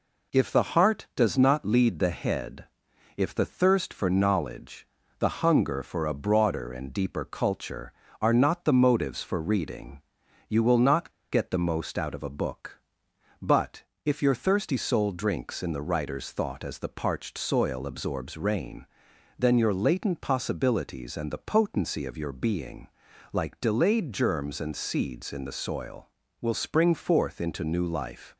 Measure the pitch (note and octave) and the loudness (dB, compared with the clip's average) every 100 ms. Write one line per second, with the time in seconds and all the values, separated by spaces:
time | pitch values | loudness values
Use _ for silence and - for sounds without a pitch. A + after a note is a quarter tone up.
0 | _ _ _ C3 B2 B2+ G#2 E3 G3+ G#3 | _ _ _ 0 4 2 2 4 4 2
1 | - - A2+ C3+ C3 D3+ G#2 A#2+ A#2+ D#2+ | -8 2 2 6 6 4 4 4 4 2
2 | F2+ E2+ B2 D2+ A#1 - - _ _ _ | 0 0 -2 -2 -4 -12 -18 _ _ _
3 | _ - F#2+ - G2 _ F#3 F#3+ - - | _ -4 -2 0 -2 _ 4 4 0 -2
4 | F#2+ F#2 G2+ F#2+ B1+ A#1 - - _ _ | 2 4 4 2 -2 -8 -14 -20 _ _
5 | _ _ A2 - E3 D3+ D#2 C#2 - F2 | _ _ -2 2 2 4 2 -2 -4 -4
6 | D#2 C#2+ G2+ G#2+ G#2+ C#2+ B1 B1 C2+ D#2+ | -2 -2 2 4 2 0 -6 -8 -6 -4
7 | F#2+ E2 C2+ - A2 G2 - A#1+ A#1+ _ | -4 -4 -8 -2 -2 -2 -8 -10 -10 _
8 | _ - A2 A#2+ C#3+ E3+ - B2+ B2+ A#2 | _ -2 4 6 4 2 2 6 6 4
9 | C#2+ B1 - E2+ D#2+ G#2+ C#2 A#1 A1 C#2 | 0 -6 -4 -4 0 0 0 -8 -12 -16
10 | _ _ _ _ _ A2 A2+ A#2+ B2+ D#3+ | _ _ _ _ _ 2 4 4 6 2
11 | - _ _ B2 - F2 E2+ E2 - - | -2 _ _ -2 0 0 0 0 -2 -4
12 | D2+ D2 C#2+ C#2+ D#2+ - - - _ _ | -4 -4 -8 -4 -6 -6 -18 -20 _ _
13 | _ _ _ _ F#2 C#3 C#2+ - _ _ | _ _ _ _ 2 2 2 -10 _ _
14 | - C#3 C#3+ B2+ - G3+ - C3 - A#2 | -4 0 0 2 0 0 0 -4 0 0
15 | G#2 F2+ G#2+ D#2 - - F2 D2 D#2 E2 | 0 0 -2 -2 -4 -6 -4 -4 -2 -2
16 | C#2+ C#2 - - D2 C#2 - - D#2+ - | -2 -6 -6 -4 -4 -4 -8 -8 -10 -4
17 | G#2 D#2+ - - - C3 F2+ B1+ C#2 C2+ | -2 -2 -8 -10 -2 0 0 -2 -6 -6
18 | F2+ C2+ B1+ D#2+ F#2+ G#2 A#1+ A1 - _ | -4 -4 -8 -4 -2 -2 -4 -12 -16 _
19 | _ _ _ - B2 B2 A2+ F#2+ A#2+ F#3 | _ _ _ 0 2 4 4 2 2 2
20 | G3+ E3+ - C3 - E2+ C3 A2 C#2+ C2 | -2 -4 -2 -2 -2 0 2 0 -2 -8
21 | A#1+ - D2+ - - A3 G#3+ - E2+ - | -8 -6 -6 -6 0 0 2 -2 -2 -4
22 | C2+ B1+ D2 C2 A#2 F#2+ A#1+ A1 A1+ _ | -6 -4 -6 -2 -2 -2 -6 -12 -16 _
23 | _ - - F#2+ E2 - A#2 G#2+ F3+ A3+ | _ -20 -6 -4 -4 -2 0 2 2 2
24 | D#3+ G#2+ A#2 D#2 C#2+ C#2+ D#2 D#2 - D#3+ | -2 0 0 0 -4 -4 -6 -6 -4 -2
25 | D#2 A#1+ - C#2 C2+ - - D2 A#1+ G1+ | -2 -6 -8 -8 -6 -8 -6 -6 -6 -12
26 | - _ _ _ A#2 A2 - D#3 E3+ E3 | -18 _ _ _ -4 -4 0 2 2 0
27 | - D#3+ D2 - E2+ - D#2+ E2+ F2 D#2+ | 2 2 2 -2 -4 -2 -2 0 0 -2
28 | A#1+ A#1+ - | -6 -12 -20